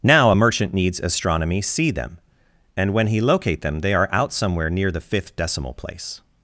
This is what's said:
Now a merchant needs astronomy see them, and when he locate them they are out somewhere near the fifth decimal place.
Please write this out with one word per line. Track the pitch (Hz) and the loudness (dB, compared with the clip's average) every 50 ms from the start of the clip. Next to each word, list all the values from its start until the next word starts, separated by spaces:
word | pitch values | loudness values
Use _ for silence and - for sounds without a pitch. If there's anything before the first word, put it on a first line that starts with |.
| - | 4
Now | 139 151 156 131 113 | 6 6 6 6 6
a | 95 | 6
merchant | 98 113 117 - - 104 90 90 | 6 4 2 2 0 -4 -2 0
needs | 95 90 92 87 - | 0 0 0 0 -2
astronomy | - 90 - - - 92 82 80 80 82 87 101 | -4 -4 -4 -2 0 0 0 0 0 -2 -2 -2
see | 104 - - - 165 156 | -4 -4 -4 -2 -2 -2
them, | 101 64 60 - 82 85 _ _ _ _ _ _ _ _ _ _ _ | -2 -4 -8 -8 -12 -20 _ _ _ _ _ _ _ _ _ _ _
and | 95 95 98 98 | 0 0 2 2
when | 110 110 | 2 2
he | 107 110 107 | 2 2 2
locate | 113 131 170 190 - 110 78 69 | 2 2 2 2 0 -2 -4 -2
them | - 73 76 78 | -4 -6 -4 -2
they | 82 98 101 | -2 0 2
are | 90 95 - | 2 2 2
out | 92 101 139 - | 0 -2 -2 -2
somewhere | - - 113 95 87 85 80 80 | -2 -4 -2 -2 0 -2 -2 -2
near | 87 95 98 95 | 0 0 -2 -2
the | 85 82 | -2 -4
fifth | - _ - 101 87 - _ | -6 _ -4 -4 -4 -6 _
decimal | - 82 82 - - 69 64 64 | -6 -6 -4 -4 -6 -8 -10 -10
place. | - - - - - - - - - _ _ _ _ | -12 -12 -14 -12 -12 -14 -14 -14 -16 _ _ _ _